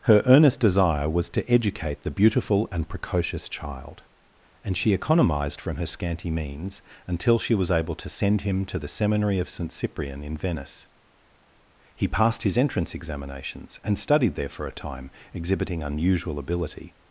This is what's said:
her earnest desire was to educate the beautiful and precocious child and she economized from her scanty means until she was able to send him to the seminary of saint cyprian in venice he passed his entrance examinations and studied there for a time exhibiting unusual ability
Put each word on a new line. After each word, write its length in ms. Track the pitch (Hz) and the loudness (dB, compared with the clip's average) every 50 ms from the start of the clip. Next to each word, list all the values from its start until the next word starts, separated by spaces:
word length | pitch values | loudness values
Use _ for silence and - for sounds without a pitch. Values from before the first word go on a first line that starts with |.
| - | 6
her 180 | - 110 104 - | 6 6 6 8
earnest 340 | 127 127 147 160 139 - - | 8 8 8 8 6 4 4
desire 480 | - 104 90 98 95 87 78 71 71 | 2 4 4 4 4 4 2 2 0
was 220 | 80 78 87 85 - | 0 0 0 0 0
to 180 | - - - | -2 -4 0
educate 540 | - 120 120 110 104 - - 85 78 73 - | 2 2 2 2 0 -4 -2 -4 -4 -4 -4
the 160 | - 80 69 | -6 -6 0
beautiful 500 | 92 101 110 - 131 - - 107 98 110 - | 4 4 6 4 4 0 2 0 0 0 0
and 180 | 92 85 80 - | -2 -4 -4 -4
precocious 580 | - 80 - - - 87 85 - - 80 - | -6 -8 -6 -2 -2 0 0 -2 -4 -6 -6
child 540 | - - - - 73 69 65 69 - - - - _ _ _ _ _ _ _ _ _ _ _ - | -8 -8 -8 -8 -8 -8 -10 -12 -14 -16 -18 -20 _ _ _ _ _ _ _ _ _ _ _ -6
and 120 | 104 92 | -4 -4
she 180 | - - 110 101 | 0 2 2 2
economized 680 | 92 - - 156 175 139 87 76 73 71 73 - - | 2 2 2 4 4 4 4 2 0 -2 -4 -4 -6
from 140 | - 87 78 | -6 -6 -4
her 100 | 71 87 | -4 -4
scanty 460 | - - - 90 87 85 - - 87 | -4 -4 -4 -4 -4 -4 -4 -4 -4
means 500 | 80 82 78 71 71 71 87 98 - - _ - - - _ | -2 -2 -4 -6 -6 -8 -8 -8 -8 -10 _ -18 -20 -18 _
until 320 | - 90 85 - 120 117 | -4 -4 0 2 2 2
she 160 | 113 - - 117 | 2 2 0 2
was 160 | 98 92 82 | 2 2 2
able 240 | 90 82 80 82 78 | 2 0 0 -2 -6
to 160 | - - - | -6 -2 -2
send 320 | - - 104 101 104 98 | 0 2 2 2 2 2
him 240 | - 101 95 95 95 | 0 0 -2 -2 -2
to 140 | - - 85 | -2 -4 -6
the 80 | 73 | -2
seminary 500 | - - - 107 104 107 104 104 104 98 | -2 0 0 2 2 2 2 2 2 0
of 100 | 92 90 | 0 0
saint 240 | - - - 87 80 | -2 -2 -4 -2 -2
cyprian 520 | - - - - - - 73 69 67 69 73 | -2 -2 -2 -2 -2 -4 -6 -4 -6 -8 -6
in 120 | 76 78 | -6 -6
venice 520 | 76 - 90 85 73 67 - - - - _ _ _ _ _ _ _ _ _ _ _ _ _ _ _ _ _ _ _ _ _ _ | -4 -2 -2 -2 -4 -6 -8 -8 -10 -10 _ _ _ _ _ _ _ _ _ _ _ _ _ _ _ _ _ _ _ _ _ _
he 120 | - 101 | -4 -4
passed 340 | 87 - - 110 117 113 - | -2 0 2 2 2 2 0
his 160 | - 101 87 | 0 0 2
entrance 380 | 117 139 139 - 101 82 - - | 2 0 0 0 -2 -2 -2 -6
examinations 840 | 71 - 78 76 69 69 69 69 69 67 - - 73 - - - - - | -8 -8 -8 -8 -8 -8 -8 -10 -10 -10 -10 -12 -12 -12 -12 -14 -10 -2
and 120 | 104 104 | -2 0
studied 380 | 95 - - 147 151 139 95 78 | 0 2 2 2 4 4 0 0
there 160 | - 71 69 | -2 -6 -6
for 160 | - - 76 | -6 -8 -8
a 60 | 69 | -8
time 400 | - - - 76 67 65 67 67 - - - - - | -8 -8 -8 -8 -8 -8 -10 -14 -16 -20 -20 -12 -8
exhibiting 480 | 87 82 87 95 85 95 - 90 82 76 | -6 0 0 0 0 0 -4 -2 -4 -4
unusual 560 | 71 73 76 80 95 95 85 - 87 76 71 | -4 -2 0 2 2 2 2 0 -4 -6 -6
ability 560 | 67 65 87 87 85 - - - - - _ _ _ _ | -4 -4 -2 -2 -4 -6 -6 -12 -14 -16 _ _ _ _